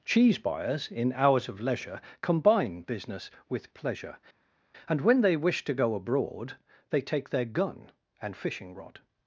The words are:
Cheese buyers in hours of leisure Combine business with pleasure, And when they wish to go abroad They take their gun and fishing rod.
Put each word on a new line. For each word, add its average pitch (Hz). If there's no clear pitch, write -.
Cheese 233
buyers 98
in 123
hours 135
of 98
leisure 117
Combine 165
business 110
with -
pleasure, 95
And 151
when 240
they 185
wish 160
to 135
go 120
abroad 113
They 147
take -
their 127
gun 120
and -
fishing 92
rod. 90